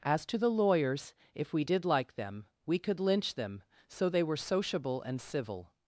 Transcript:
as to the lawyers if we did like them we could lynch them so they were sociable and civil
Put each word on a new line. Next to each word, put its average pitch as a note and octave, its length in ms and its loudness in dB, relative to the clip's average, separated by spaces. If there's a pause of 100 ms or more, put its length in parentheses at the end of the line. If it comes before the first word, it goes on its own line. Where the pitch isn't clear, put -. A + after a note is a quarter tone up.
as D3 240 2
to A#3+ 100 -2
the A#3 120 2
lawyers F3 640 2 (220)
if - 180 -4
we D#3 100 2
did E3+ 240 0
like C#3+ 300 2
them G#2 300 -8 (200)
we E3+ 140 0
could F#3+ 200 -2
lynch G3 360 2
them G2+ 280 -6 (240)
so - 220 -2
they F3 140 2
were D#3 140 0
sociable D3 640 -2
and B2+ 180 -4
civil G#2+ 540 -6 (140)